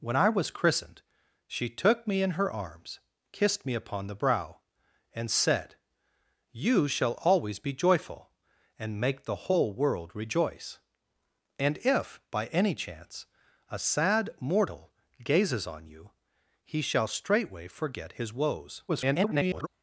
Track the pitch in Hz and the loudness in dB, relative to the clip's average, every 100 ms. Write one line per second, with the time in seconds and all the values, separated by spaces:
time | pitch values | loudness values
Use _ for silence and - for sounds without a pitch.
0 | 117 131 190 214 - - 170 - - - | 2 4 4 4 -2 2 4 4 -4 -20
1 | _ _ _ _ _ - 120 - 202 233 | _ _ _ _ _ -6 -6 4 4 4
2 | - 190 190 165 196 110 87 80 - - | 0 0 0 0 -2 -2 -8 -10 -16 -18
3 | _ _ _ - 202 - 131 117 - 101 | _ _ _ 0 0 0 -2 -4 -2 -6
4 | 98 101 135 110 80 - _ _ _ _ | -6 0 2 2 0 -14 _ _ _ _
5 | _ 117 117 - - 120 - - _ _ | _ -6 -2 2 2 2 -2 -20 _ _
6 | _ _ _ _ _ 113 170 240 143 - | _ _ _ _ _ -4 2 4 2 0
7 | 123 117 170 190 107 101 139 131 180 180 | 0 2 4 4 2 -4 -6 0 4 4
8 | - 87 - _ _ _ _ - 110 104 | 0 -14 -16 _ _ _ _ -8 -6 0
9 | 127 139 - 101 - 185 120 98 143 98 | -2 -2 -6 -6 0 2 2 0 0 0
10 | 85 104 113 165 143 71 - - _ _ | -4 -8 -2 0 0 -2 -16 -16 _ _
11 | _ _ _ _ _ - 139 151 247 247 | _ _ _ _ _ -2 -2 0 2 0
12 | - - _ 107 117 165 208 107 - 80 | -2 -16 _ -4 0 0 0 0 -8 -10
13 | - - - _ _ _ _ 104 - - | -14 -16 -18 _ _ _ _ -6 -2 0
14 | 170 220 202 - 131 190 175 78 - _ | 2 2 -2 -6 0 2 0 -4 -16 _
15 | _ _ - 156 196 120 87 78 80 78 | _ _ 0 2 2 0 -4 -10 -14 -18
16 | - _ _ _ _ _ _ 156 139 135 | -20 _ _ _ _ _ _ -4 0 0
17 | 110 - - 214 220 90 87 - 151 104 | 0 -4 0 0 0 -10 -12 -6 -6 -6
18 | 80 - 113 117 151 90 - - - 156 | -10 -6 -6 -2 -2 -2 -8 -16 -4 0
19 | 131 143 220 147 180 180 160 _ | 2 2 2 2 0 -2 -8 _